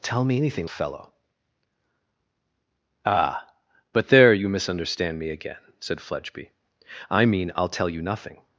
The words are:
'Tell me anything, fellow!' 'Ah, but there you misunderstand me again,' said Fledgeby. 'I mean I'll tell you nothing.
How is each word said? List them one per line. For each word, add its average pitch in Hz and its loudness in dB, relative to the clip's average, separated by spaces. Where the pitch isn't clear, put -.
'Tell 120 -2
me 131 0
anything, 131 -2
fellow!' - -8
'Ah, 85 0
but 110 0
there 127 10
you 101 0
misunderstand 87 -4
me 80 -6
again,' 78 -10
said - -8
Fledgeby. - -12
'I 107 4
mean 92 0
I'll 90 0
tell 90 -2
you 82 -6
nothing. 95 -8